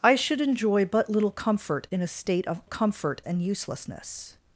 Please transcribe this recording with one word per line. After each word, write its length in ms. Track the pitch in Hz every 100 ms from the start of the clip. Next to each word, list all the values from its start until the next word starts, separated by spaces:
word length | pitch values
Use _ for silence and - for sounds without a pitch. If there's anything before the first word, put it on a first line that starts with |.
I 120 | 226
should 260 | 262 - 294
enjoy 440 | 285 240 214 202
but 260 | 185 220 220
little 180 | 214 208
comfort 560 | - 226 214 - 143 -
in 100 | 185
a 60 | 175
state 400 | - - 180 -
of 140 | 170
comfort 560 | - - 220 - 151 135
and 220 | - 175
uselessness. 920 | 175 202 - 127 - 104 - - - - _